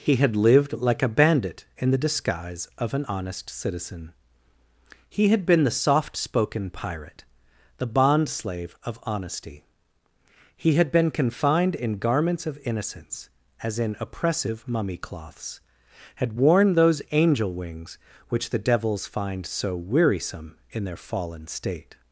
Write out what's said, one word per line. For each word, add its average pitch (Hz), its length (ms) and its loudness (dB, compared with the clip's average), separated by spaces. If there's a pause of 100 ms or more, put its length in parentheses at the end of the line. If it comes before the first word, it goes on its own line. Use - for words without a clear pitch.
He 147 120 4
had 120 200 2
lived 123 380 6
like 120 300 0
a 123 60 0
bandit 127 560 2 (120)
in 127 140 0
the 131 60 2
disguise 90 680 -4 (120)
of 120 160 -2
an 143 140 -4
honest 95 400 -6
citizen. 87 640 -8 (960)
He 208 180 2
had 202 180 2
been 160 200 6
the - 140 0
soft 151 360 2
spoken 104 540 -2
pirate; 80 560 -10 (540)
the 127 60 -2
bond 135 440 2
slave 87 560 -6
of 113 180 -6
honesty. 92 600 -8 (920)
He 156 200 2
had 160 140 4
been 165 220 4
confined 156 640 0
in 113 220 -2
garments 151 480 0
of 143 180 -8
innocence, 107 640 -6 (340)
as 110 160 -4
in 107 220 -2
oppressive 113 680 -4
mummy 107 300 -2
cloths; - 640 -14 (560)
had 117 240 -4
worn 180 360 6
those 165 360 4
angel 147 420 2
wings 85 460 -8 (300)
which - 220 -2
the 110 140 -2
devils 110 440 0
find 95 380 -4
so 95 300 -4
wearisome 90 840 -2 (120)
in 107 140 -4
their 90 120 -4
fallen 82 520 -8
state. - 480 -8 (160)